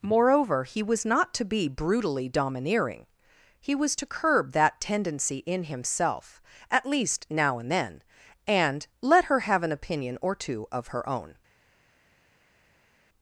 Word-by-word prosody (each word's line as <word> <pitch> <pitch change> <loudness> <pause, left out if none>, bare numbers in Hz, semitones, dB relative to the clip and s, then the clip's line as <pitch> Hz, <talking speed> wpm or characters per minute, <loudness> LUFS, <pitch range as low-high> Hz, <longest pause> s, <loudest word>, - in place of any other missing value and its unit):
Moreover, 235 - +4
he 130 +12 -5
was 225 +1 0
not 330 +12 +2
to 240 - -1
be 205 -5 -1
brutally 150 - -1
domineering. 135 - -1 0.5
He 280 - -2
was 290 -1 +1
to 285 - -5
curb 300 - +1
that 155 0 +4
tendency 165 -10 -2
in 180 +5 -4
himself, 135 -6 -3 0.3
at 255 - +3
least 270 - 0
now 145 -4 +2
and 120 +1 -9
then, - - -2 0.4
and 155 -8 +2
let 340 +8 +7
her 270 -4 +2
have 195 -5 +2
an 165 - -1
opinion 140 -4 -5
or 185 +2 -1
two 120 - -7
of 125 -2 -6
her - - -6
own. - - -6
180 Hz, 145 wpm, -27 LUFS, 140-230 Hz, 0.5 s, let